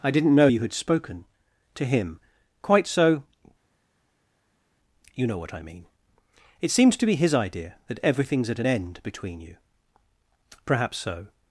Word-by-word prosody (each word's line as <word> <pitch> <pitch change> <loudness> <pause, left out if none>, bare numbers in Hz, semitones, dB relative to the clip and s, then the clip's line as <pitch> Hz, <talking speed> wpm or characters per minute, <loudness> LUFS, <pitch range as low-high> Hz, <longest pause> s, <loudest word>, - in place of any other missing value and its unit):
I 135 - +1
didn't 155 0 +4
know 145 0 +8
you 120 -5 +4
had 115 - -5
spoken 125 - -3 0.5
to 145 - -5
him 105 -12 -3 0.4
quite 205 -2 +4
so, 160 -4 +2 1.9
you 125 -1 -2
know 110 -5 -5
what 80 - -12
I 85 - -11
mean. 85 +2 -18 0.8
It 170 - -2
seems 250 -2 +6
to 240 - 0
be 210 -3 +2
his 170 -3 +1
idea 95 -8 -3
that - - -10
everything's 140 -4 0
at 120 0 -5
an 125 - -1
end 95 -10 -3
between 85 -4 -11
you.' 80 +1 -20 1.1
'Perhaps - - -1
so. 85 +4 -9
125 Hz, 155 wpm, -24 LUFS, -, 1.9 s, know